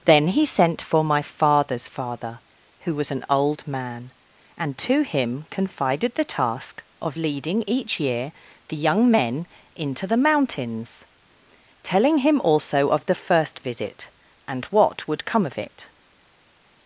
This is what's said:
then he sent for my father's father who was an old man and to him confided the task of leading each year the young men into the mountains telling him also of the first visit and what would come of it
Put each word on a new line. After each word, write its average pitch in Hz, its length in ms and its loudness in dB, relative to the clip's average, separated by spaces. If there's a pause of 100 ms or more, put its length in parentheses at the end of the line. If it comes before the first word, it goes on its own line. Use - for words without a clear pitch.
then 151 240 6
he 269 160 2
sent 170 360 2
for 156 220 2
my 151 180 2
father's 147 680 0
father 120 520 -8 (420)
who 165 140 -4
was 147 160 -4
an 135 180 -4
old 143 380 0
man 127 460 -8 (440)
and 147 220 -6
to 285 240 2
him 135 480 -2
confided 185 640 -2
the 311 100 0
task - 580 -4 (180)
of 151 180 -4
leading 160 500 -2
each 247 320 -4
year 131 320 -2 (380)
the 160 80 -6
young 175 340 4
men 147 360 2 (280)
into 143 320 -4
the 226 100 0
mountains 240 920 0 (760)
telling 269 360 4
him 285 220 4
also 147 500 2
of 147 160 0
the 180 80 2
first - 460 0
visit - 480 -8 (380)
and 127 200 -6
what - 400 2
would 151 180 -4
come 208 200 0
of 135 140 -6
it - 300 -12 (960)